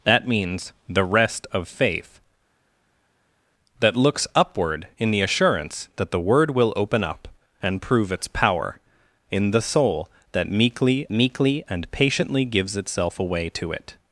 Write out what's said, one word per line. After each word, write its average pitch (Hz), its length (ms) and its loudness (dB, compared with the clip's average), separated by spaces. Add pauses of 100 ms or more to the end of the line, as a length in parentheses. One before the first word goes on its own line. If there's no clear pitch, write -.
That 117 240 2
means 95 460 -4 (160)
the 92 140 2
rest 110 480 0
of 90 160 -4
faith, - 520 -2 (1600)
that 113 160 4
looks 139 380 2
upward 82 540 0 (100)
in 110 120 0
the 104 100 2
assurance 98 760 0
that 95 140 -4
the 92 100 0
Word 135 320 2
will 123 240 2
open 104 280 0
up 78 240 -8 (340)
and 95 200 -2
prove 110 300 0
its - 160 -6
power, 87 500 -2 (520)
in 101 200 0
the 113 120 2
soul 98 480 0 (220)
that 90 180 -2
meekly 127 600 2
meekly 135 580 0
and 87 240 -6
patiently 135 540 0
gives 101 300 -2
itself 90 440 -4
away 87 300 -4
to 82 220 -8
it. - 240 -10 (160)